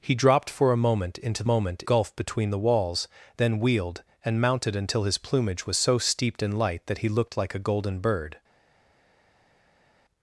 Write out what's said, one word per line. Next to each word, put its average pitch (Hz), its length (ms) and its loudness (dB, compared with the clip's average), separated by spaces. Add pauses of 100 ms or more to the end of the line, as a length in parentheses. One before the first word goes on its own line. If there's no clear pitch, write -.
He 139 120 2
dropped 131 340 4
for 131 240 2
a 120 100 2
moment 104 360 0
into 110 280 -4
moment 104 360 0
gulf 117 320 2
between 107 360 -2
the 101 80 -2
walls, 101 500 0 (300)
then 113 220 2
wheeled, 104 440 0 (180)
and 113 200 0
mounted 123 340 0
until 101 280 -2
his 98 120 0
plumage 107 500 -2
was 95 120 -4
so 127 200 2
steeped - 440 -2
in 104 160 -2
light 92 280 -2
that 101 120 -4
he 113 100 -2
looked 110 300 -2
like 98 160 -4
a 98 120 -6
golden 101 340 -2
bird. 90 380 -4 (1800)